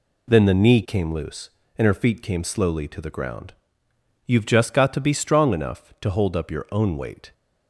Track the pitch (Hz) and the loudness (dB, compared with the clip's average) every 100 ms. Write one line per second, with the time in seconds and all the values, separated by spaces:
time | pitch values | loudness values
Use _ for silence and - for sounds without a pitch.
0 | _ _ - 113 101 92 110 120 - 101 | _ _ 2 4 6 6 6 4 2 -4
1 | 80 80 73 - - _ _ - 110 98 | -4 -6 -8 -14 -20 _ _ 0 0 2
2 | 123 101 - 87 82 - 92 78 73 - | 0 -2 -6 -6 -4 -2 -2 -2 -8 -10
3 | 80 76 64 55 - _ _ _ _ _ | -12 -8 -10 -10 -16 _ _ _ _ _
4 | _ _ - 120 104 113 117 - 135 - | _ _ -2 -2 2 2 2 0 0 0
5 | 139 147 - 151 147 87 67 - _ _ | -4 -4 0 2 2 0 -6 -10 _ _
6 | 107 92 101 87 - 78 - 104 107 73 | -4 0 0 -2 -6 -8 -6 -2 0 -2
7 | 62 - - _ _ _ | -8 -12 -20 _ _ _